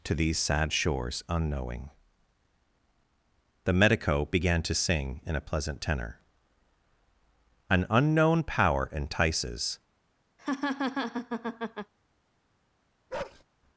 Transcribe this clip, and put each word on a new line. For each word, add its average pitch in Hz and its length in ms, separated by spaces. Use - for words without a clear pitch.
"To 101 100
these 80 240
sad 76 340
shores 65 560
unknowing" 69 600
the 92 80
medico 90 540
began 85 380
to - 120
sing 69 500
in 80 100
a 71 60
pleasant 76 380
tenor, 60 400
"An 92 180
unknown 156 560
power 71 480
entices" 71 840